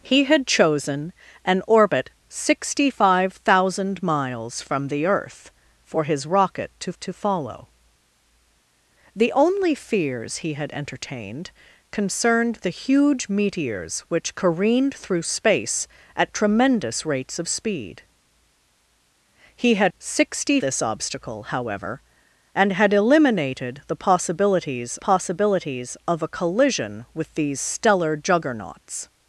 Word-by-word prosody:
He 270 Hz, +2 st, +4 dB
had 280 Hz, -2 st, +3 dB
chosen 150 Hz, +1 st, +2 dB, 0.3 s
an 185 Hz, 0 st, +2 dB
orbit 220 Hz, -2 st, +5 dB, 0.2 s
sixty 300 Hz, -1 st, +1 dB
five 190 Hz, -5 st, +3 dB
thousand 190 Hz, -1 st, +2 dB
miles 130 Hz, -, -3 dB
from 135 Hz, 0 st, -3 dB
the 145 Hz, +3 st, -2 dB
earth 195 Hz, 0 st, -2 dB, 0.3 s
for 160 Hz, -, -3 dB
his 150 Hz, -3 st, -2 dB
rocket 190 Hz, +2 st, +1 dB
to 185 Hz, -, -7 dB
to 190 Hz, -, -8 dB
follow. 185 Hz, -7 st, -4 dB, 1.5 s
The 230 Hz, 0 st, +2 dB
only 340 Hz, +3 st, +3 dB
fears 140 Hz, -, -3 dB
he 165 Hz, -3 st, -5 dB
had 145 Hz, -2 st, -7 dB
entertained 135 Hz, -, -10 dB, 0.4 s
concerned 230 Hz, +3 st, +1 dB
the 185 Hz, -, -3 dB
huge 275 Hz, -, +2 dB
meteors 200 Hz, -, -3 dB
which 165 Hz, -1 st, -2 dB
careened 220 Hz, +10 st, +2 dB
through 175 Hz, -4 st, -3 dB
space -, -, +1 dB, 0.3 s
at -, -, 0 dB
tremendous 215 Hz, -, +2 dB
rates 135 Hz, 0 st, -4 dB
of 170 Hz, -, -5 dB
speed. 160 Hz, -, -4 dB, 1.5 s
He 240 Hz, -2 st, +4 dB
had 195 Hz, -4 st, +3 dB
sixty 295 Hz, -2 st, +1 dB
this 135 Hz, -, -1 dB
obstacle, 110 Hz, 0 st, -5 dB
however, 115 Hz, -5 st, -6 dB, 0.5 s
and 195 Hz, +1 st, +4 dB
had 205 Hz, +1 st, +4 dB
eliminated 195 Hz, -, +3 dB
the 165 Hz, -, -5 dB
possibilities 180 Hz, -, 0 dB
possibilities 185 Hz, -, -1 dB
of 170 Hz, -1 st, -1 dB
a 160 Hz, -, -2 dB
collision 175 Hz, -, 0 dB
with 160 Hz, -2 st, -7 dB
these 145 Hz, -4 st, -2 dB
stellar 180 Hz, -8 st, +2 dB
juggernauts. 145 Hz, -, -3 dB
180 Hz, 115 wpm, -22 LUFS, 145-210 Hz, 1.5 s, orbit